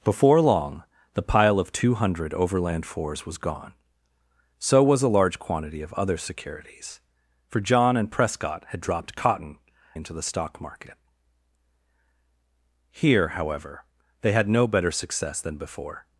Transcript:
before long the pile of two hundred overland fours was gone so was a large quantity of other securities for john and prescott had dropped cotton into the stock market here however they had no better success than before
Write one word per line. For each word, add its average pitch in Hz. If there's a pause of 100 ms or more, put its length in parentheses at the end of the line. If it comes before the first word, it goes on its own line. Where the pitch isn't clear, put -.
before 139
long 80 (300)
the -
pile 107
of 90
two 123
hundred 90
overland 87
fours 76
was -
gone - (840)
so -
was 139
a 117
large 95
quantity 78
of 76
other 95
securities - (460)
for -
john 123
and 110
prescott 87
had 87
dropped -
cotton 85 (340)
into 80
the 80
stock -
market - (1900)
here 110
however 76 (380)
they 107
had 107
no 117
better 92
success -
than 78
before 73 (140)